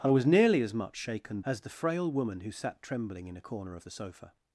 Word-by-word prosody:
I 135 - +4
was 135 -1 +6
nearly 200 - +8
as 110 -2 -5
much 115 -4 -5
shaken 110 -3 -6
as 130 -6 -3
the - - -13
frail 165 +1 -1
woman 115 -10 -2
who 110 +3 -8
sat - - -7
trembling 105 -8 -7
in 90 0 -12
a - - -15
corner 95 -5 -10
of 85 - -16
the 90 - -17
sofa. 95 -3 -12
110 Hz, 250 wpm, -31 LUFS, 95-135 Hz, -, nearly